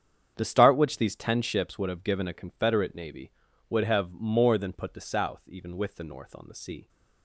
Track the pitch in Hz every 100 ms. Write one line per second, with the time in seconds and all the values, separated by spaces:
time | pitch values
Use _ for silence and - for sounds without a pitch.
0 | _ _ _ - 110 - 127 135 147 -
1 | 107 - - 120 113 101 85 - 95 87
2 | 101 98 90 - 90 _ 113 110 92 85
3 | 80 67 65 _ _ _ _ 113 107 107
4 | 90 87 110 110 120 110 92 - 92 -
5 | - 107 92 - - 92 90 90 101 -
6 | 80 67 69 50 - - - 80 - _
7 | _ _